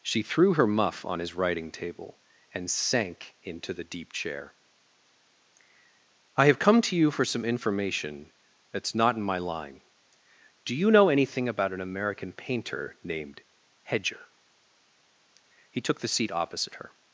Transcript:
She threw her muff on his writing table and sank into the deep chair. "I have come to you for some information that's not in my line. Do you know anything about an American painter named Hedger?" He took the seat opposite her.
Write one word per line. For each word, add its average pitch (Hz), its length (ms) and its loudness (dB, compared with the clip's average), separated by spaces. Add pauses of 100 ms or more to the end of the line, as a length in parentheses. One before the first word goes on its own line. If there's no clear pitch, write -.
She - 220 -2
threw 180 320 4
her 143 120 4
muff 104 380 0
on 90 140 -4
his 85 160 -6
writing 85 360 0
table 85 480 -12 (340)
and 90 160 -6
sank - 760 -4
into 87 300 -10
the 87 100 -8
deep 82 300 -12
chair. - 440 -8 (1800)
"I 135 100 4
have 143 120 6
come 220 240 6
to - 140 -2
you 156 160 6
for 135 140 0
some 117 180 -2
information 98 880 -2 (400)
that's - 220 -6
not 113 220 4
in 110 60 -4
my 95 160 -2
line. 82 440 -8 (800)
Do 120 100 -6
you 180 160 2
know 202 200 10
anything 131 380 2
about 98 260 0
an 92 80 -6
American 95 500 -4
painter - 720 -6
named 78 380 -8 (420)
Hedger?" - 440 -4 (1400)
He 123 120 -4
took - 180 -2
the 117 80 -4
seat 107 240 -2
opposite - 440 -6
her. - 200 -18 (180)